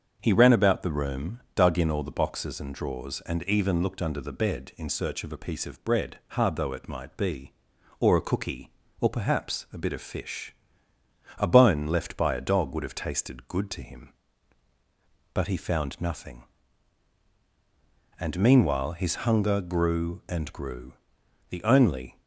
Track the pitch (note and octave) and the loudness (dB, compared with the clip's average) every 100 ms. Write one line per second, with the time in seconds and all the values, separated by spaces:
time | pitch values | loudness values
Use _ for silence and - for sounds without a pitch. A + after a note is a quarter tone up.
0 | _ _ A#2 G2 B2 A2+ G2 F#2 F2+ C#2+ | _ _ 2 8 8 8 4 4 -2 -2
1 | C#2 C2+ D#2+ A#2 _ - F2+ E2+ D#2+ D2+ | -2 -2 -6 -10 _ 4 4 4 2 0
2 | D2 - D2+ - D#2 C#2 C#2+ C#2 D2 C2 | -4 -2 -2 -2 -10 -8 -10 -6 -6 -6
3 | C2+ - - E2+ E2 G#2 G2 F2 F#2 - | -8 -10 -4 -4 0 0 2 2 0 -2
4 | E2 C#2+ C2+ - G#2+ C#2 C2 - D#2 - | -4 -2 -6 -2 -2 -2 -10 -10 -8 -4
5 | E2 C#2+ D#2 D2+ - D#2+ - C#2 - A#2 | -4 -4 -8 -8 -6 -6 -8 -10 -2 -2
6 | C2 - _ - G#2+ D#2 D2 C2 - C2 | -2 -12 _ -2 0 0 -4 -4 -8 -10
7 | C#2 - G2 C#2 C#2 _ _ _ _ _ | -12 -4 -4 -4 -12 _ _ _ _ _
8 | A2+ E2+ - A#2 - B1+ A#1+ _ _ - | 4 4 2 -2 -2 -8 -14 _ _ -2
9 | A#2 B2 G#2 C3 - - - F2 F2 D2 | 0 0 0 -2 -2 -10 -10 -6 -4 -4
10 | - D#2 - - - _ _ _ _ _ | -8 -10 -10 -12 -14 _ _ _ _ _
11 | _ _ - - F#2+ B2 B2 D2+ D2+ E2 | _ _ -20 -6 6 8 8 4 0 -2
12 | - - D#2 C2 C2 G2 C#2+ D#2 C#2 - | -2 -2 -2 0 0 0 0 -4 -6 -6
13 | E2+ D2 - B1+ - F#2 G2+ - A#1+ A#1+ | -6 -6 -8 -14 -4 -4 -4 -8 -12 -14
14 | A#1+ _ _ _ _ _ _ _ _ _ | -18 _ _ _ _ _ _ _ _ _
15 | _ _ _ - F2+ F#2+ - E2 C#2+ - | _ _ _ -2 0 -2 0 -2 -2 -4
16 | F2 D#2 - A#1+ - _ _ _ _ _ | -4 -4 -12 -16 -20 _ _ _ _ _
17 | _ _ _ _ _ _ _ _ _ _ | _ _ _ _ _ _ _ _ _ _
18 | _ - E2 F2 G#2+ C3+ D#2+ C2+ C#2 E2+ | _ -6 -4 2 6 6 6 0 -2 -2
19 | F2+ - A#2 A2 G#2 G2+ F2+ F2 E2+ E2+ | -4 -2 0 2 2 0 0 0 2 2
20 | E2+ F2 - F2 D2+ - C#2 B1 B1+ - | -2 -6 -6 -4 -4 -6 -8 -8 -12 -20
21 | _ _ _ _ _ F2+ G#2+ C3+ A2 C2+ | _ _ _ _ _ -6 2 6 6 2
22 | B1+ _ | -8 _